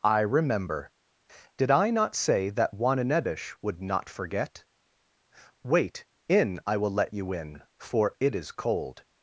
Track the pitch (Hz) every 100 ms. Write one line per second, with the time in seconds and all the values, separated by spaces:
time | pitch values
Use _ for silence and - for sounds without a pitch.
0 | 107 107 104 143 156 107 90 76 71 _
1 | _ _ _ - - - 131 139 214 226
2 | 214 - - 107 98 107 110 101 120 135
3 | 123 160 98 80 - - 104 87 95 95
4 | - - 90 98 147 - _ _ _ _
5 | _ _ _ - - _ 123 170 104 -
6 | - _ - 196 120 90 - 104 104 98
7 | 95 104 95 90 78 71 - _ - 117
8 | 104 - 135 104 78 - 123 95 69 -
9 | _ _